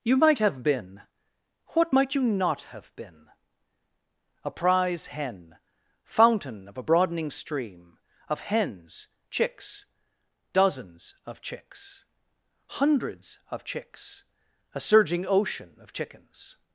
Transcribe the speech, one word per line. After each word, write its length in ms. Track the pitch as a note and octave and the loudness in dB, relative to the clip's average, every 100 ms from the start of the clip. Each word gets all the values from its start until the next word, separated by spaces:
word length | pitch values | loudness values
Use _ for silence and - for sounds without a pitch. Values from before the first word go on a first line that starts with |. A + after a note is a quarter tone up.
You 140 | A3 C4 | 2 4
might 220 | D#4 C4+ | 4 4
have 240 | G#3+ C3 | 2 2
been 380 | B2+ C3 F#2 G2 - _ _ _ _ _ _ | 0 0 -4 -16 -20 _ _ _ _ _ _
what 200 | E4 E4 | 0 4
might 240 | C4 C4+ | 2 2
you 80 | C#4 | 0
not 400 | B3 G3 F3+ C#3+ - | 0 0 0 -2 -8
have 240 | A2 - - | -16 -14 -14
been? 300 | G#2 D#2+ D2+ _ _ _ _ _ _ _ _ _ _ _ | -14 -16 -20 _ _ _ _ _ _ _ _ _ _ _
A 100 | D3 | -12
prize 560 | - F3+ F#3 F#3 E3+ - | 0 2 4 2 -2 -6
hen, 480 | D3 C#3 F#2+ E2 - _ _ _ _ | -6 -6 -8 -18 -20 _ _ _ _
fountain 640 | _ - A#3 A3+ C#3 G#2+ F#2+ | _ 4 6 4 -4 -12 -12
of 120 | A2+ | -10
a 60 | |
broadening 460 | A#2 E3 F3+ E3+ D#3 | 2 2 4 -2 -2
stream 680 | - - D3 A2+ F2+ F2 _ _ _ _ | -4 -4 -6 -6 -12 -20 _ _ _ _
of 120 | D#3 | -6
hens, 680 | - A3 E3+ F#2+ E2 - - _ _ | 0 0 0 -6 -10 -10 -10 _ _
chicks, 560 | - - - - - - _ _ _ _ _ _ | -2 -2 -2 -6 -6 -10 _ _ _ _ _ _
dozens 640 | F#3 F#3+ C3+ F#2+ E2+ - - | 2 2 0 -10 -12 -12 -12
of 160 | - A2+ | -14 -10
chicks, 640 | - - _ - - - _ _ _ _ _ _ _ | -10 -10 _ -12 -12 -14 _ _ _ _ _ _ _
hundreds 720 | - D4 D4 B2+ F#2 - - _ | -2 2 2 -2 -8 -12 -12 _
of 140 | - | -10
chicks, 600 | - D3+ - - - - _ _ _ _ _ | -8 -10 -10 -10 -10 -10 _ _ _ _ _
a 40 | C#3 | 0
surging 460 | - A3 E3 F3 | 6 6 6 -2
ocean 520 | F#3 G3 G#3 - E2+ - | 2 2 2 -6 -12 -20
of 140 | G#2 | -12
chickens. 640 | - D3+ - _ - - - _ | -8 -8 -10 _ -16 -14 -16 _